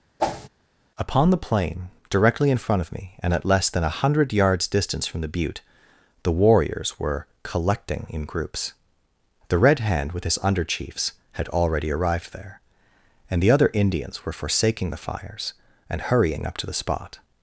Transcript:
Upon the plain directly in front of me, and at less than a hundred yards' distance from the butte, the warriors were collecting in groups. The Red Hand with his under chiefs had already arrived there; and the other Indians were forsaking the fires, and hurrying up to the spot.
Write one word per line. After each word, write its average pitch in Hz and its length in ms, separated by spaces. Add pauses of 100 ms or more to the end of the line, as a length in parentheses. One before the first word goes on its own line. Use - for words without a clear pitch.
(960)
Upon 156 360
the 185 60
plain 90 500 (200)
directly 113 440
in 123 60
front 101 220
of 82 120
me, - 260
and 87 160
at 82 100
less 95 240
than 90 140
a 78 160
hundred 147 340
yards' 95 360
distance 95 400
from - 120
the 80 80
butte, 80 340 (600)
the 90 80
warriors 90 720
were 71 260 (160)
collecting 87 680
in 80 140
groups. - 500 (760)
The - 100
Red 135 220
Hand 82 320
with 87 100
his - 180
under 92 240
chiefs - 500 (180)
had - 160
already 80 420
arrived 85 420
there; - 300 (640)
and 87 140
the 98 80
other 135 240
Indians 90 500
were 80 80
forsaking 90 600
the 71 120
fires, - 500 (360)
and 82 100
hurrying 85 460
up - 120
to - 80
the - 140
spot. - 380 (240)